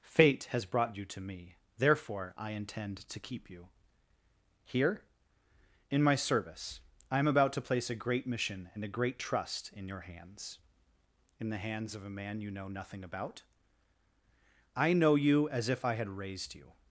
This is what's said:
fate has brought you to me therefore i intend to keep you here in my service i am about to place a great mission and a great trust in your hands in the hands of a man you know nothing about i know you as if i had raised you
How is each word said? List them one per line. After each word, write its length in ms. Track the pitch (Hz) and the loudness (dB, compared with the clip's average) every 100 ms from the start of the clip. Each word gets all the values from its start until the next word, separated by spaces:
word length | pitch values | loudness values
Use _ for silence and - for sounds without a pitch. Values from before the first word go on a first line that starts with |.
fate 440 | - - 156 131 | 2 8 8 8
has 200 | - 123 | -2 -4
brought 300 | 104 120 113 | 0 2 2
you 100 | 101 | -2
to 160 | 98 - | -8 -8
me 360 | 95 92 87 - _ - | -8 -10 -12 -20 _ 2
therefore 560 | 135 151 - 101 92 | 4 4 2 -6 -6
i 160 | - 107 | -6 -6
intend 560 | 107 101 - 104 98 - | -4 -6 -6 -6 -8 -10
to 120 | 98 | -12
keep 320 | - 123 - | -8 -10 -10
you 180 | 90 90 _ _ _ _ _ _ _ _ _ | -18 -18 _ _ _ _ _ _ _ _ _
here 380 | - 127 147 208 _ _ _ _ _ _ _ _ _ | -4 2 2 0 _ _ _ _ _ _ _ _ _
in 100 | 139 | 4
my 140 | 147 | 4
service 640 | 139 - 123 90 - - - - _ - | 4 2 0 0 -12 -12 -12 -18 _ -2
i 80 | 135 | 2
am 80 | 147 | 4
about 260 | 143 135 | 6 6
to 140 | - - | 2 0
place 240 | 123 - | 0 0
a 100 | 113 | -4
great 240 | 123 123 | 0 -2
mission 460 | 127 117 - 95 87 | -2 -4 -4 -6 -10
and 100 | 107 | -8
a 120 | 104 | -6
great 240 | 104 123 127 | 0 -2 -2
trust 520 | - 120 82 - - | -2 -2 -2 -8 -10
in 140 | 101 95 | -12 -8
your 140 | 95 | -8
hands 560 | 90 85 87 101 - - _ _ _ _ _ _ _ _ | -10 -14 -16 -14 -14 -14 _ _ _ _ _ _ _ _
in 100 | 110 | -6
the 100 | 107 | -4
hands 340 | 110 110 107 | -4 -6 -6
of 100 | 104 | -8
a 140 | 98 98 | -10 -10
man 240 | 101 107 | -8 -6
you 80 | 104 | -8
know 180 | 98 95 | -8 -8
nothing 360 | 98 92 101 | -8 -10 -12
about 400 | 90 92 110 - _ _ _ _ _ _ _ _ _ _ _ _ _ | -10 -8 -8 -10 _ _ _ _ _ _ _ _ _ _ _ _ _
i 180 | - 156 | 0 2
know 200 | 180 160 | 6 6
you 340 | 147 143 147 151 | 6 6 4 2
as 200 | 127 113 | 0 -2
if 160 | 127 | 0
i 80 | 127 | 0
had 160 | 113 104 | -2 -4
raised 460 | 98 98 95 - | -6 -8 -8 -10
you 180 | - - - _ | -12 -18 -20 _